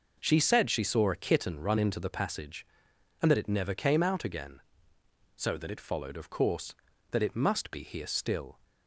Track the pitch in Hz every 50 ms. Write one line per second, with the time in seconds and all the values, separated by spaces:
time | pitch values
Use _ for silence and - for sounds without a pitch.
0 | _ _ _ _ - - 156 160 - - 233 240 190 120 - - 101 - - 120
1 | 107 98 87 - - - - - - 95 82 73 78 98 107 110 107 104 - 90
2 | 87 85 - - 101 90 - - 76 73 - - - _ _ _ _ _ _ _
3 | _ _ _ _ - 160 147 110 - - 101 101 92 95 95 - - 139 147 160
4 | 170 185 196 175 - 101 85 80 71 71 69 69 _ _ _ _ _ _ _ _
5 | _ _ _ _ _ _ _ - - 113 87 76 80 85 104 - - - 95 78
6 | 69 69 71 82 78 - - - 139 107 87 80 - - - _ _ _ _ _
7 | _ _ - 117 104 95 - 110 135 190 214 - - - - 73 - - - 82
8 | 73 - - - - - 104 82 69 65 67 _ _ _ _ _ _